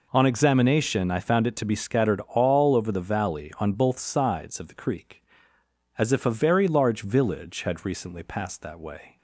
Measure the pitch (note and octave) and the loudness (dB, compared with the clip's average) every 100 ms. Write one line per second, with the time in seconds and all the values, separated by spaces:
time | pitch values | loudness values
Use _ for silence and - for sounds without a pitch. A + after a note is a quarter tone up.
0 | _ C3 C3 A#2 D3 C3 B2 D3+ - G#2 | _ 4 4 4 4 6 4 2 0 -2
1 | F2+ F2+ - A#2 A2+ - G#2+ G#2 - A#2+ | 0 -2 0 0 0 -2 -4 -4 -2 0
2 | A2 G2 - A#2 B2+ C#3 D3 B2 A2 F#2+ | 2 0 -2 0 4 4 4 2 0 -4
3 | F2+ G#2+ G2+ D2+ D2+ - G#2 G2+ C3 B2+ | -2 -2 0 -4 -10 -2 -2 2 0 0
4 | - D3 B2+ E2+ - - D#2+ - - F2+ | -4 -2 0 -2 -8 -14 -14 -8 -6 -6
5 | _ - _ _ _ _ _ _ _ - | _ -20 _ _ _ _ _ _ _ -2
6 | A2 C3 B2+ A2+ D3+ F#3 G3 D3+ B2+ A2 | 0 2 0 0 2 2 2 4 2 0
7 | G2+ B2+ A#2+ D2 E2+ - - E2+ G2 F2+ | 0 0 0 -2 -10 -8 -6 -4 -6 -6
8 | F2+ E2+ D#2+ - F#2 - D#2+ E2 D#2+ D2+ | -8 -12 -10 -8 -8 -12 -14 -12 -14 -14
9 | - _ | -18 _